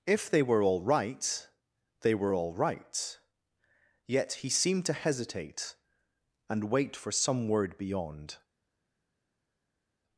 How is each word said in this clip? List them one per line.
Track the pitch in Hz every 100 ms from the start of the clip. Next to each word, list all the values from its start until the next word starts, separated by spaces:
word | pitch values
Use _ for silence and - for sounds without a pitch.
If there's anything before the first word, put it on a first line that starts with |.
| -
If | 208 -
they | 165
were | 127 110
all | 101 92
right; | 95 147 104 135 - - - _ _ _ _ _
they | 117
were | 110 98
all | 95 85
right; | 85 156 - - - - - _ _ _ _ _ _ _ _ -
yet | 131 - -
he | 135
seemed | - 180 185 170
to |
hesitate | 147 165 123 117 98 76 - - - _ _ _ _ _ _ _
and | 107 107
wait | 131 139 -
for | 104
some | - - 127 113
word | 107 95 -
beyond. | 98 98 80 76 76 - _ _ _ _ _ _ _ _ _ _ _ _ _ _ _ _ _